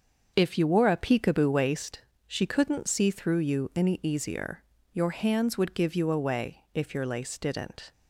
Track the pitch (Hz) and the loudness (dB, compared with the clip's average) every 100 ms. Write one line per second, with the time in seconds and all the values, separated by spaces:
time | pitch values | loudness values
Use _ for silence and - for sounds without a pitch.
0 | _ _ _ - 175 - 156 185 233 170 | _ _ _ 0 2 2 2 4 4 2
1 | - 247 - 156 147 139 131 147 - - | 2 4 4 2 2 2 0 -2 -6 -16
2 | _ _ _ - 185 - 285 285 - - | _ _ _ -4 0 2 0 0 -2 0
3 | 196 - - 170 147 139 131 - 180 180 | 0 0 -2 0 0 0 -2 0 0 0
4 | 156 147 - 64 50 - _ _ _ 180 | -2 -4 -4 -6 -8 -10 _ _ _ -2
5 | 175 - 220 220 233 214 185 - 170 175 | -2 0 0 2 0 0 -2 0 0 0
6 | 160 156 139 123 117 - _ 156 147 143 | 0 0 0 -2 -4 -10 _ -4 -4 -4
7 | 131 120 131 - 151 - - - - _ | -4 -4 -6 -6 -4 -4 -8 -14 -20 _